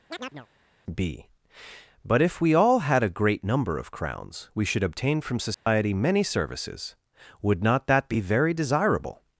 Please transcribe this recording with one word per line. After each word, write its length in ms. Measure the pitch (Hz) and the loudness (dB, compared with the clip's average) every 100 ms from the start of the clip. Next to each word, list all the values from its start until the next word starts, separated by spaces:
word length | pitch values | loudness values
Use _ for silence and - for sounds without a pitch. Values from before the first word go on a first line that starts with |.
| _ 339 240 147 120 _ _ _ - | _ -12 -12 -14 -20 _ _ _ -10
B. 340 | 82 87 62 - _ _ - - - - _ | -6 -6 -6 -18 _ _ -20 -20 -20 -20 _
But 180 | - 117 | 0 2
if 180 | 175 - | 2 2
we 140 | 170 | 2
all 260 | 160 226 254 | 6 6 4
had 220 | 143 131 | 4 2
a 80 | 110 | 2
great 320 | 87 104 104 | 2 0 2
number 340 | 95 135 104 71 | 0 0 0 -4
of 140 | - | -6
crowns 600 | - 78 50 50 - - | -8 -6 -6 -12 -14 -8
we 100 | - | -2
should 200 | 107 107 | 0 0
obtain 360 | 95 - 131 156 | -2 -2 0 0
from 200 | - 123 | -2 -4
society 520 | - - 113 110 104 | -4 -4 0 2 2
many 300 | 95 139 202 | 2 2 2
services. 720 | 202 - 69 62 - - - _ _ _ - - | 0 -2 -4 -6 -10 -12 -14 _ _ _ -20 -4
Would 180 | 101 98 | 0 2
not 280 | 107 131 - | 2 0 2
that 200 | 135 - | 0 2
be 120 | 123 | -4
very 340 | 92 110 160 | 0 2 2
desirable? 720 | 165 143 147 208 95 - - _ | 0 0 0 2 0 -4 -12 _